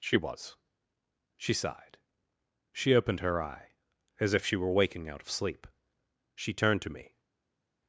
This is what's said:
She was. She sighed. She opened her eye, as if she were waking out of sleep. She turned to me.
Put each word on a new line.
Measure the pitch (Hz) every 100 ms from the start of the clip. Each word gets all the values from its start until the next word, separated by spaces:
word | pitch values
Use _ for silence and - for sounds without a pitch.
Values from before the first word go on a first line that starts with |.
She | - 131
was. | 76 62 - - _ _ _ _ _ _ _ _
She | -
sighed. | 113 82 62 - - _ _ _ _ _ _ _
She | - 135
opened | 123 - 92
her | 90 87
eye, | 76 65 - _ _ _ _ -
as | 107
if | 101
she | -
were | 101 92
waking | 95 95 90 80
out | 73
of | -
sleep. | - 98 67 - _ _ _ _ _ _
She | - -
turned | 101 107 101
to | -
me. | 67 - _ _ _ _ _ _ _